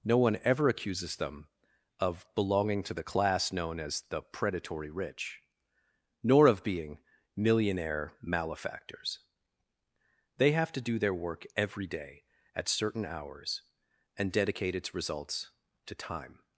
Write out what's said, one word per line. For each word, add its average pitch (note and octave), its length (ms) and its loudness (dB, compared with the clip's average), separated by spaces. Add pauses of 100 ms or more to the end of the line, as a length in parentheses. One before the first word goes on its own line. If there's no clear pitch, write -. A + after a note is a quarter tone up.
No A#2 140 4
one A2+ 260 4
ever C3 240 4
accuses F2+ 480 -2
them D2 320 -6 (520)
of F2+ 340 -2
belonging G2+ 500 2
to F#2 100 -8
the E2+ 100 -6
class F#2+ 500 2
known E2 260 -2
as D2+ 220 -6
the D#2+ 220 -6
predatory E2+ 640 -4
rich, D#2+ 520 -8 (800)
nor C#3 240 8
of G#2+ 160 6
being D#2+ 360 -4 (360)
millionaire F#2 760 2 (100)
malefactors. - 960 -6 (1160)
They C#3+ 160 6
have D#3+ 200 0
to C3+ 80 -4
do A#2 180 -2
their G2+ 160 2
work E2+ 300 -6 (120)
every G2+ 300 -2
day D2 360 -10 (320)
at F2 140 -4
certain G#2+ 360 -2
hours D2 580 -10 (540)
and G2 140 -2
dedicate G2 440 0
its - 200 -6
results - 540 -6 (380)
to - 80 -12
time. C2+ 440 -10 (200)